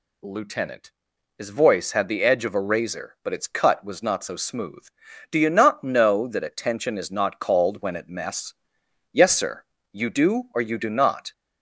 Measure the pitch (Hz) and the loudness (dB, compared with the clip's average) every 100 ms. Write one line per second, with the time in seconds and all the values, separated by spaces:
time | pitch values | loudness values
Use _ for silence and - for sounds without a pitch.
0 | _ _ 101 101 104 - 85 60 - _ | _ _ -10 -10 -8 -6 -6 -8 -20 _
1 | _ _ _ _ 101 107 151 95 - 110 | _ _ _ _ -10 4 6 6 0 -2
2 | 95 107 110 127 110 101 98 110 113 76 | -2 0 2 2 0 -2 0 -2 -2 -8
3 | - _ - 90 - - 143 - 101 92 | -14 _ -8 -8 -8 0 2 2 -6 -6
4 | 110 95 - 87 - 123 87 69 _ _ | -4 -4 -6 -10 -8 -8 -10 -12 _ _
5 | - - - 160 156 180 277 - 131 127 | -20 -20 -6 0 2 6 4 4 0 4
6 | 110 101 123 104 80 - 127 117 - 104 | 4 4 0 -4 -6 -6 -4 -4 -6 -6
7 | 85 98 98 - - 92 90 104 98 87 | -6 -2 -2 -4 0 4 2 0 -8 -8
8 | - 90 87 - - _ _ _ _ _ | -10 -8 -8 -8 -12 _ _ _ _ _
9 | _ 135 180 - 73 - _ _ _ 101 | _ 4 4 4 -4 -8 _ _ _ -8
10 | 117 139 165 233 247 120 113 113 110 113 | -4 2 2 2 -4 -6 -4 -4 -4 0
11 | 131 - - _ _ _ | 0 0 -16 _ _ _